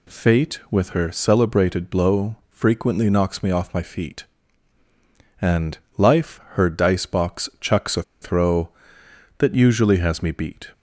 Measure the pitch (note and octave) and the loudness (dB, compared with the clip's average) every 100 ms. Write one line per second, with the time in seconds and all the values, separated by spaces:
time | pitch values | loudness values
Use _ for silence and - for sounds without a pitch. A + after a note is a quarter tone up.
0 | - - A#2+ A#2 D#3+ - - G#2 F2+ F2+ | -20 -2 2 2 0 -8 -2 -2 -2 -2
1 | E2 - - A2 A2+ G#2 F#2 F2+ F2 F#2 | -4 -2 0 2 2 2 0 -2 -4 0
2 | F2+ G2+ G2+ A2+ _ _ A2+ A#2 B2+ F#2+ | 2 0 -2 -8 _ _ 0 0 -2 0
3 | A2 G2+ F#2+ - G2 F2+ F2+ F2+ F2 - | 0 2 0 -4 -2 -2 -2 -6 -6 -8
4 | D#2 - - _ _ _ _ _ _ _ | -10 -12 -20 _ _ _ _ _ _ _
5 | _ _ _ _ F#2+ E2+ D#2+ - _ - | _ _ _ _ -2 0 -2 -8 _ 2
6 | G#2 D#3+ D#3 - - - F2+ E2 F2+ F#2 | 2 2 -2 -16 -10 -2 -2 2 0 0
7 | - F#2 F2 - - _ - G#2+ - - | -4 -4 -4 -6 -14 _ -2 -2 -2 -8
8 | - _ - F2 F2 E2+ E2 _ _ - | -10 _ -4 0 2 0 -4 _ _ -20
9 | - - _ _ C#3+ B2 B2 A2+ G#2 F#2+ | -20 -20 _ _ -2 4 4 4 2 2
10 | F2 E2 E2+ D#2 D#2 - - _ | 0 -2 -6 -6 -10 -12 -20 _